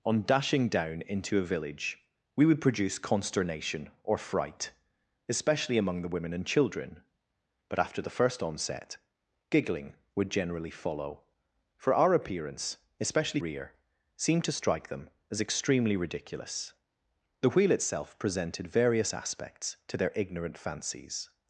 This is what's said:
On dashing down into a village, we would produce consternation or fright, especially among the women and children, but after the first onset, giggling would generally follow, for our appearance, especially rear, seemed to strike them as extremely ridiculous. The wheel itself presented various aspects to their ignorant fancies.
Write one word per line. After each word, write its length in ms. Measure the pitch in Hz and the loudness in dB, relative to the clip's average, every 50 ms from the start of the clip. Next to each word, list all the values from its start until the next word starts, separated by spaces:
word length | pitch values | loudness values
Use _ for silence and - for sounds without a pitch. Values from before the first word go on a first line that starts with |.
| _ | _
On 200 | 113 110 110 98 | 2 2 2 4
dashing 440 | - 135 135 139 - 147 139 123 | 4 2 2 4 2 2 2 2
down 360 | 107 - 92 82 80 80 82 - | 2 2 0 0 0 -4 -8 -6
into 340 | - 101 98 90 - 107 | -4 -4 -4 -2 2 2
a 80 | 101 92 | 2 2
village, 540 | 85 95 82 76 73 73 - - - - _ _ _ _ _ _ _ _ | 2 -2 -2 -2 -6 -8 -6 -6 -6 -6 _ _ _ _ _ _ _ _
we 120 | - 147 | 4 6
would 120 | 160 156 147 | 6 6 6
produce 380 | - 139 113 104 98 95 - | 4 2 2 4 0 0 -2
consternation 920 | - - - 113 101 95 - - 101 92 87 80 78 - - - 78 73 - _ _ _ | -6 0 0 0 0 0 0 0 0 0 0 -2 -4 -6 -6 -6 -6 -8 -12 _ _ _
or 140 | - 107 | -2 -2
fright, 540 | 107 - - - 90 73 73 - - - - _ _ _ _ _ _ _ _ _ _ _ - | -2 -2 -2 0 0 0 -2 -6 -10 -10 -10 _ _ _ _ _ _ _ _ _ _ _ -4
especially 480 | 117 - - 156 151 147 - - 120 | -4 0 2 2 0 0 0 2 2
among 240 | 113 101 95 90 90 | 2 2 2 -2 -2
the 60 | 87 | -4
women 260 | 90 85 85 82 85 85 | -4 -4 -4 -4 -4 -4
and 100 | 90 90 | -4 -4
children, 600 | - - 147 143 104 - - 69 69 80 - _ _ _ _ _ _ _ _ _ _ _ _ _ _ | 0 2 4 2 2 0 -6 -8 -8 -14 -18 _ _ _ _ _ _ _ _ _ _ _ _ _ _
but 80 | - | 0
after 240 | 92 85 - - - | 0 0 0 -2 -6
the 80 | 90 - | -6 -6
first 320 | - - 123 123 - - | 0 2 2 2 2 -2
onset, 560 | - 82 78 76 - - 65 - - _ - - _ _ _ _ _ _ _ _ _ _ | -4 -4 -4 -6 -6 -6 -6 -8 -10 _ -18 -18 _ _ _ _ _ _ _ _ _ _
giggling 420 | - 156 - - 90 76 69 71 - _ _ _ _ | 2 2 2 2 -4 -4 -6 -12 -18 _ _ _ _
would 160 | 101 101 98 | -2 -2 0
generally 400 | - 101 90 87 87 82 82 80 | 0 -2 0 0 -4 -6 -6 -8
follow, 500 | - - - 87 78 73 71 71 73 - _ _ _ _ _ _ _ _ _ _ _ | -10 -6 -4 -4 -2 -2 -4 -6 -8 -12 _ _ _ _ _ _ _ _ _ _ _
for 160 | _ - 135 - | _ 0 2 4
our 220 | 120 151 180 180 | 6 6 6 4
appearance, 600 | 156 - - 95 85 76 71 71 - - - - _ _ _ _ _ | 2 0 -2 -6 -6 -6 -8 -8 -8 -8 -8 -8 _ _ _ _ _
especially 400 | - - - 156 156 - - 147 | -6 0 2 0 0 2 -2 -2
rear, 360 | 85 80 76 69 67 - _ _ _ _ _ _ _ _ _ | -2 -2 -4 -6 -10 -12 _ _ _ _ _ _ _ _ _
seemed 260 | - - - 165 170 165 | -2 2 4 4 4 2
to 80 | - | 0
strike 380 | 147 - - - 82 80 - - | -4 0 2 2 0 0 -2 -8
them 200 | - 69 73 - _ _ _ _ | -10 -10 -10 -16 _ _ _ _
as 80 | 107 104 | -4 -4
extremely 560 | 110 - - - - - 135 127 120 110 101 | -2 -2 -2 -2 2 4 4 4 4 4 2
ridiculous. 800 | 92 87 78 76 73 - - - 62 62 - - - - - _ _ _ _ _ _ _ _ _ _ _ _ _ _ | 2 0 -2 -4 -8 -8 -8 -10 -10 -8 -8 -8 -10 -10 -10 _ _ _ _ _ _ _ _ _ _ _ _ _ _
The 100 | - 127 | 0 4
wheel 200 | - 180 202 185 | 4 6 6 6
itself 480 | 131 - - - - 78 71 - - _ | 4 2 2 -2 -4 -4 -6 -8 -8 _
presented 480 | - 104 85 92 85 85 - - 90 | -2 0 0 0 -2 -4 -4 -8 -10
various 460 | 85 - 117 120 123 117 113 104 - 110 | 0 2 4 4 6 4 4 2 0 -4
aspects 640 | 107 - - - - - - _ _ - - - _ _ | -6 -6 -8 -8 -8 -10 -14 _ _ -10 -10 -10 _ _
to 100 | - - | -8 -2
their 140 | 90 92 90 - | 0 0 0 0
ignorant 400 | 107 101 90 90 85 85 82 73 | -2 -4 -2 -4 -4 -4 -4 -6
fancies. 720 | - - - 76 73 69 - - 64 69 - - - - - _ _ _ | -6 -8 -6 -6 -6 -8 -8 -10 -10 -12 -10 -10 -10 -10 -12 _ _ _